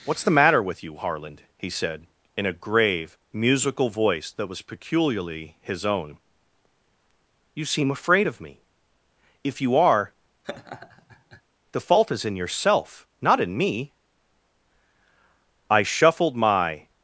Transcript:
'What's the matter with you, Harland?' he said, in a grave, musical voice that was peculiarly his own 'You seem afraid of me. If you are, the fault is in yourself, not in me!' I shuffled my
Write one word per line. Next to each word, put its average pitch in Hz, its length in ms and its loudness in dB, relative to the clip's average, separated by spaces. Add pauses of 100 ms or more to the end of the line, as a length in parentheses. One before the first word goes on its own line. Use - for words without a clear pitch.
'What's - 200 -6
the 156 140 2
matter 143 260 6
with 90 200 -6
you, 78 140 -12
Harland?' 78 460 -8 (140)
he 95 120 -10
said, 82 380 -6 (280)
in 101 120 -4
a 87 120 -6
grave, 101 600 0 (120)
musical 131 580 0
voice 98 420 -2
that 101 180 -8
was 92 140 -12
peculiarly 90 1000 -6
his 95 240 -8
own 85 320 -4 (1400)
'You 151 120 -8
seem 139 260 -2
afraid 180 360 0
of 127 140 -6
me. 71 240 -18 (800)
If 139 160 -4
you 127 160 0
are, 135 380 4 (1600)
the 123 120 -6
fault 202 260 4
is 117 140 -4
in 104 100 -2
yourself, - 720 -2 (140)
not 214 180 4
in 92 160 -2
me!' 143 380 -4 (1800)
I 107 140 4
shuffled 156 520 2
my 95 520 2 (160)